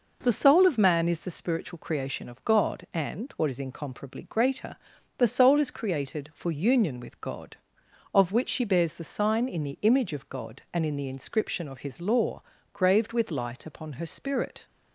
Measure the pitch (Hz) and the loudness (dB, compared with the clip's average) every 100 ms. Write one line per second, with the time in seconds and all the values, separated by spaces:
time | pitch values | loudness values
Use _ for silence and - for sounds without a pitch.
0 | _ _ 247 - 277 320 370 226 196 170 | _ _ -2 4 6 6 4 4 2 4
1 | 165 170 - - - 165 - 165 - 151 | 2 -2 -4 -6 -4 -4 -6 -14 -4 -4
2 | 135 - 123 120 - 220 127 - - 170 | -4 -6 -10 -8 2 2 2 -4 -6 -4
3 | 135 135 254 - 151 127 135 - 139 127 | -4 -6 -8 -2 -2 -2 -6 -6 -8 -8
4 | 135 131 - - 262 254 - - _ _ | -10 -10 -6 0 0 0 -10 -14 _ _
5 | _ - 233 - 254 294 294 - 214 156 | _ 0 0 6 6 6 2 -2 -2 -2
6 | 139 151 139 _ 175 147 196 262 180 123 | -2 -6 -8 _ -4 0 2 4 2 -2
7 | 120 - 131 120 80 - _ _ _ _ | -10 -8 -6 -6 -10 -16 _ _ _ _
8 | _ 202 180 208 - - 214 185 165 - | _ 2 4 0 -2 -4 0 2 2 -4
9 | 160 - 214 220 254 175 143 - 214 262 | -10 -2 0 0 -2 -2 -4 0 2 4
10 | 214 143 - 131 113 - _ 175 156 143 | 2 -6 -6 -8 -8 -12 _ -2 0 -2
11 | 135 135 - - - - 151 135 139 - | -4 -6 -2 -2 0 -6 -8 -8 -10 -6
12 | 175 240 147 - _ _ _ - 185 202 | 0 0 0 -4 _ _ _ 0 2 4
13 | 208 233 226 139 120 123 156 - 156 127 | 2 -2 -2 -2 -4 -6 -12 -10 -10 -6
14 | 160 - 277 277 - - - _ _ | -8 -6 -4 -2 -4 -8 -20 _ _